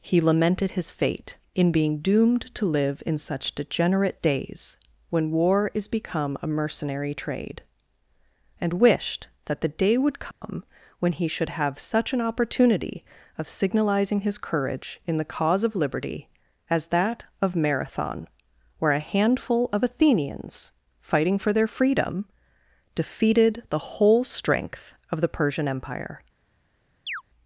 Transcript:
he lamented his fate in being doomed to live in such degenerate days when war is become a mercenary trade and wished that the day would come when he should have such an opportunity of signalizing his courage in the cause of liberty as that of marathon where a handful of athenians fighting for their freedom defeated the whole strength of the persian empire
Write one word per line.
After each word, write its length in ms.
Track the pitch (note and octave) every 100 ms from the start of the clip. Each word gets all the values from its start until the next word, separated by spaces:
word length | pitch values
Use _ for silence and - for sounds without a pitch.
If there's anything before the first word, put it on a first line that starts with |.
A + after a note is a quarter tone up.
he 180 | - F3
lamented 520 | D#3+ D#3+ E3 F#3 F#3+
his 200 | - -
fate 460 | - C3+ - - - _
in 180 | - F3+
being 280 | D#3+ D#3 D3+
doomed 540 | D#3+ G#3 A3+ A#3+ -
to 100 | -
live 380 | G3 D3 C#3 C#3+
in 120 | - D#3
such 380 | - C#3 -
degenerate 680 | - D3 - F3 G3 G3 -
days 560 | D#3+ C#3 - - - - _ _ _
when 220 | E3+ D#3
war 380 | D#3+ E3+ G3 G#3
is 140 | G#3+ G3+
become 500 | A3 - E3 C#3+ C#3
a 60 | D#3
mercenary 680 | D3+ D3+ - D3 C#3 C#3+
trade 480 | D3 - C3 - - - _ _ _ _ _ _ _ _ _
and 140 | E3+
wished 540 | F3 A#3+ C#3 - - - _
that 160 | - D3
the 60 | D#3
day 320 | - F#3+ A#3+
would 180 | C#4+ -
come 460 | - - - E3 - _ - _
when 140 | F3
he 140 | F3 D#3+
should 220 | - D#3+
have 280 | D#3+ D3 C#3
such 360 | - A3+ A3+
an 80 | B3
opportunity 840 | A3+ A3+ A#3 - B3 F3+ - - _ - - -
of 100 | D#3
signalizing 760 | - F#3+ A3 G#3+ G3+ G3 G#3
his 180 | G3+ G3
courage 600 | - D#3 C3 C3 - -
in 120 | - D#3+
the 80 |
cause 380 | D#3 - D#3+ F#3+
of 120 | A3
liberty 540 | G3+ C#3+ C3 C3+ D3 - _ _ _ _
as 200 | E3 -
that 380 | F3 G3+ A#3 - _
of 160 | F#3+
marathon 720 | F3 D3+ C#3 C#3 - D3 - - _ _ _ _ _
where 140 | D#3
a 60 | C#3+
handful 720 | D3 G3 G#3+ B3+ - A#3 A#3+
of 120 | G#3
athenians 880 | A#3+ - D#4 G#3 C#3 - - - - _ _ _
fighting 380 | - D3+ E3 G3
for 160 | G#3+
their 140 | G#3+ A3
freedom 580 | - C4 A3+ - F3+ G#3 _ _ _ _ _ _
defeated 680 | - D#3+ - A3 A3+ A3+ A3+ -
the 320 | D#3 - -
whole 220 | G#3 A#3
strength 680 | B3+ - - C3+ - - - _ _
of 100 | D#3
the 80 | D#3+
persian 380 | - D3 C#3+ D3
empire 560 | C3 C3 - - D3+ _ _ _ _ _ _ _ _ - C5 _ _